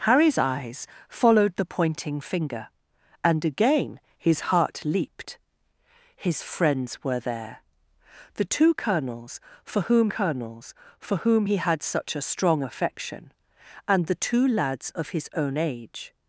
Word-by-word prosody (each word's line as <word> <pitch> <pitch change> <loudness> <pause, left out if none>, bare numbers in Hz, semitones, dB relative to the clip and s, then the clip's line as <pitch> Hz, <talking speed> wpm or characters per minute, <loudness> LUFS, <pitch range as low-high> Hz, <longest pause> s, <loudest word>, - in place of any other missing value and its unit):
Harry's 285 +6 +6
eyes 130 -2 -2 0.2
followed 215 -5 +5
the 195 - 0
pointing 160 -4 -2
finger, 140 -8 -5 0.5
and 165 -1 +3
again 235 - +2 0.2
his 165 -2 +2
heart 170 -4 +1
leaped. 155 +6 -4 0.8
His 170 -7 -2
friends 135 -8 -1
were 130 -2 -1
there, 115 -2 -7 0.8
the 205 - 0
two 320 - +4
colonels 130 - -3 0.2
for 205 - -1
whom 230 -1 +4
colonels 130 - -4 0.2
for 200 - -2
whom 225 +1 +3
he 205 0 +2
had 165 -4 0
such - - -2
a 145 - -4
strong 160 -1 +1
affection, 130 - -5 0.6
and 185 -5 +3
the 185 - +1
two 245 +8 +2
lads 150 - -1
of 165 -3 -6
his 160 -4 -4
own 145 -3 -1
age. 130 -8 -5
165 Hz, 135 wpm, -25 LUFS, 135-205 Hz, 0.8 s, Harry's